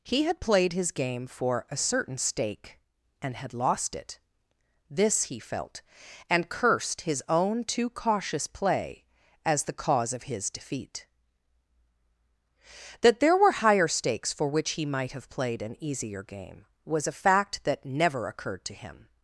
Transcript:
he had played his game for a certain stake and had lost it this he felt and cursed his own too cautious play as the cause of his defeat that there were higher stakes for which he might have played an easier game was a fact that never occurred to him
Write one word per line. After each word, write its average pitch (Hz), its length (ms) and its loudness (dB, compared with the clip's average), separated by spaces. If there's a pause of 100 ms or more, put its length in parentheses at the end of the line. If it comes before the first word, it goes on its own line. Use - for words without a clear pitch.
he 269 200 0
had 330 180 -2
played 185 340 4
his 175 180 -2
game 127 360 -4
for 127 420 -2
a 139 80 -8
certain - 400 -2
stake - 600 -6 (420)
and 127 140 -6
had 120 180 -10
lost 127 420 -2
it - 240 -14 (720)
this 196 340 2
he 120 160 -8
felt - 420 -8 (480)
and 175 200 2
cursed - 520 0
his 143 260 -2
own 196 360 2
too 240 260 -2
cautious 202 580 -2
play 120 580 -2 (380)
as 151 200 2
the 147 100 -6
cause 123 400 0
of 123 100 -8
his 110 260 -6
defeat - 560 -10 (2000)
that 233 180 8
there 330 160 8
were 392 160 6
higher 202 360 6
stakes - 440 -2
for 151 160 -2
which 147 240 0
he 156 140 -4
might 131 260 -4
have 127 160 -12
played 120 340 -4
an 110 220 -10
easier 110 400 -6
game 92 420 -14 (200)
was 151 200 -2
a 156 60 -4
fact 196 540 2
that 143 200 0
never 135 420 0
occurred 98 380 -8
to 101 80 -10
him 95 360 -16 (140)